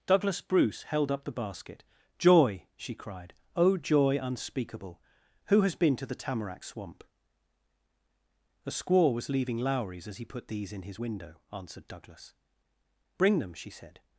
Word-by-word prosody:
Douglas 195 Hz, 0 st, +2 dB
Bruce 185 Hz, -, +2 dB
held 150 Hz, -2 st, -1 dB
up 140 Hz, 0 st, -3 dB
the -, -, -6 dB
basket. 105 Hz, -7 st, -9 dB, 0.3 s
"Joy!" 155 Hz, -, +6 dB
she -, -, -8 dB
cried. 90 Hz, -3 st, -13 dB, 0.2 s
"Oh 185 Hz, +3 st, +5 dB
joy 140 Hz, -5 st, +3 dB
unspeakable! 115 Hz, -7 st, -7 dB, 0.4 s
Who 210 Hz, +1 st, +6 dB
has 195 Hz, -4 st, +1 dB
been 160 Hz, -6 st, +3 dB
to 135 Hz, -, -7 dB
the -, -, -7 dB
tamarack 110 Hz, -9 st, -6 dB
swamp?" -, -, -12 dB, 1.6 s
"A -, -, -5 dB
squaw 180 Hz, -7 st, +3 dB
was 120 Hz, +3 st, -5 dB
leaving 130 Hz, -3 st, -1 dB
Lowry's 115 Hz, -9 st, -3 dB
as 105 Hz, -, -10 dB
he 120 Hz, -, -9 dB
put 125 Hz, 0 st, -11 dB
these 105 Hz, -2 st, -7 dB
in 95 Hz, -2 st, -9 dB
his 100 Hz, +2 st, -12 dB
window," 90 Hz, -9 st, -8 dB
answered 95 Hz, -4 st, -12 dB
Douglas. -, -, -17 dB, 0.8 s
"Bring 195 Hz, 0 st, +5 dB
them," 90 Hz, -, -6 dB
she -, -, -11 dB
said. -, -, -18 dB
125 Hz, 155 wpm, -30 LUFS, 100-150 Hz, 1.6 s, Joy